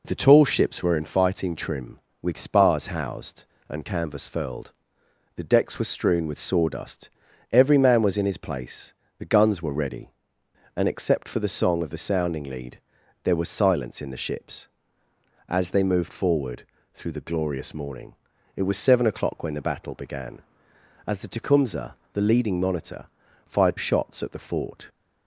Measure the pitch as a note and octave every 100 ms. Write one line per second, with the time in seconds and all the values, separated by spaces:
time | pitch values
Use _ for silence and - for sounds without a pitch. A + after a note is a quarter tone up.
0 | - F#2 C3+ D3+ C#3+ - E2+ - F2 D#2+
1 | D#2 F#2+ F#2 F2+ F#2 E2 - C#2+ A#1+ A#1
2 | _ _ F2 - - G#2 F#2+ D2+ - F2
3 | C2 G#1+ - - - _ _ D2+ - F2+
4 | E2 C#2+ - F2 C#2 A#1 - _ _ _
5 | _ _ _ - E2 A#2 - - A2+ -
6 | G#2 F2 D#2+ D2+ - F2+ D#2+ A#1 - -
7 | - _ _ _ _ A#2 C3+ D3 C3 A#2+
8 | G#2+ G2 G2 F#2 - C2 B1+ - - _
9 | _ _ - G#2+ A2 F2+ E2 C#2+ C#2 A#1+
10 | A1 _ _ _ _ _ _ - G2 -
11 | - - - A2+ G#2 - G2+ E2+ D#2 D#2+
12 | - F#2+ F2 D#2+ C#2 C2 B1 - _ _
13 | _ _ F#2+ E2+ E2 - G2+ E2 A#1+ -
14 | C#2+ B1+ - C2 - - - _ _ _
15 | _ _ _ _ _ F#2 F2+ G2 F#2+ F2+
16 | E2+ - F#2 E2 C2 A#1+ - _ _ -
17 | F2 C#2+ - E2 D#2 C2+ B1+ D#2 C#2+ B1+
18 | A1 _ _ _ _ - G2 G2 - B2
19 | A#2+ - - - D#2+ D2 D#2+ D2 - C2
20 | C#2 C#2 B1 A1 _ _ _ _ _ _
21 | - G#2 - - - C#3+ B2+ D#2+ A#1 -
22 | _ - G#2 A#2+ A2+ F2+ F#2 F2 - -
23 | - _ _ _ _ - F#2 - - G2+
24 | - - - D#2 - D#2+ A#1 - - _
25 | _ _